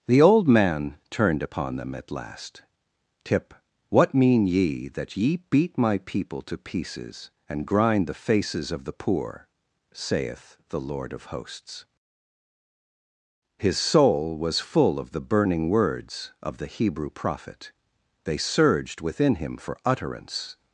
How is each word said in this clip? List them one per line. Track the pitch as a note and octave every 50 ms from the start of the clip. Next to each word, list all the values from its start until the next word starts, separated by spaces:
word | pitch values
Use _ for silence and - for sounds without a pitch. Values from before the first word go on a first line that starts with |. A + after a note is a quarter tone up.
| _
The | - B2 C3+
old | D3+ F#3 A3 A3+ F#3+
man | D3 A#2 A2 G2+ F2+ D#2 D2 D2 C#2+ D2 _ _ _
turned | - - A2 F#2 D#2 C#2
upon | C#2+ - - - D2 C2+ B1+
them | C2 B1 C2 C2
at | B1 - -
last.''' | D2 C2+ A#1+ A1 G#1 - - - _ - _ _ _ _ _ _ _ _ _ _ _ _
tip | _ - G#2 F#2 - _ - _ _ _ _ _ _ _
What | G2+ A#2 C#3+ - -
mean | C3+ C3 B2+ B2+ A#2 G#2
ye | F#2 F2 F#2+ F#2+ D#2 C#2 B1 C2 C#2
that | - D2 C#2+ - -
ye | F#2+ G#2 C3+ F3 F3 _ _
beat | - C#3 E3+ F3+ _
my | - B2 A2 G#2 F#2+
people | _ - - G#2 F2 _ C#2+ C2+ -
to | - F2
pieces | - _ - - F#2 C#2+ - - - A#1+ A#1+ - - - - _ _ _ _
and | D#2 D2+ D2
grind | - G2 G#2 A2 A2+ A2 G2+ F2 D2
the | C#2+
faces | - - - A2 G#2 F#2+ - - F2 D2 -
of | E2+ C#2+ C2+
the | D2+ -
poor? | _ - A#2 F#2+ D#2 B1 A1 - - - _ _ _ _ _ _ _ _ _
saith | _ - - - G#2+ D#2 C2 A#1+ B1 - - - - _ _ _
the | - D#2
Lord | C2 C#2 D2 C#2 C2 A#1
of | B1+ A#1+ -
hosts.'" | - - B1+ A#1+ - - - _ - - - - _ _ _ _ _ _ _ _ _ _ _ _ _ _ _ _ _ _ _ _ _ _ _ _ _ _ _ _ _ _ _ _ _ _ _
His | G#2+ F#2+ D#2+ -
soul | - - - D#3+ C#3+ B2 D#2+ D2 D#2 E2 D#2+ D2+
was | D#2+ E2 D#2 -
full | - - - E3+ C#3 G2 D2 C#2
of | C2 -
the | - D#2
burning | C2+ - A2 G#2+ G#2 F#2+ F2 D#2+ D#2+ E2
words | G2 A2+ G#2+ D#2+ B1+ B1 A#1 - - - - - _ _
of | - D2 B1+ -
the | D2
Hebrew | C#2+ - - A#2+ G2+ - - D2+ C#2
prophet. | _ - - G2+ D2 - - - G1+ _ - - _ _ _ _ _ _ _ _ _ _ _
They | D#2+ D#2 D2
surged | - - - - D#3+ C#3+ G2 D2 C2+ - - -
within | D#2 D#2+ - - C#3+ C#3+ A2+
him | D2+ D2+ C2 B1 C2
for | - - C#2 _ _
utterance. | B2 C3 - F2+ C#2 B1 A1+ - - - - - - - _ _ _